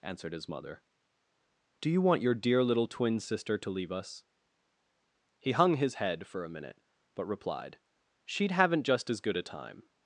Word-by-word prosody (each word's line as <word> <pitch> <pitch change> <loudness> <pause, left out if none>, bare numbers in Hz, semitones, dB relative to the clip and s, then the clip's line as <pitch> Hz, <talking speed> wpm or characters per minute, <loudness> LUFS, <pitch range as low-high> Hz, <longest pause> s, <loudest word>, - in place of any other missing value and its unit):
answered 90 -3 -9
his 80 -2 -9
mother. - - -10 1.0
"Do 150 - -1
you 180 +3 +4
want 180 -3 +5
your 125 0 +4
dear 120 +3 +3
little 120 -2 +3
twin 115 -1 0
sister 110 0 -3
to 100 - -8
leave 95 -1 -5
us?" 95 +1 -8 1.2
He 130 - -1
hung 170 +4 +6
his 140 -3 0
head - - -3
for 90 - -7
a 85 - -9
minute, 75 -3 -12 0.4
but - - -5
replied, - - -6 0.5
"She'd 205 -1 0
haven't 180 -4 +5
just 125 -3 +2
as 115 -5 -2
good - - -1
a - - 0
time. - - -13
120 Hz, 180 wpm, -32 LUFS, 95-150 Hz, 1.2 s, hung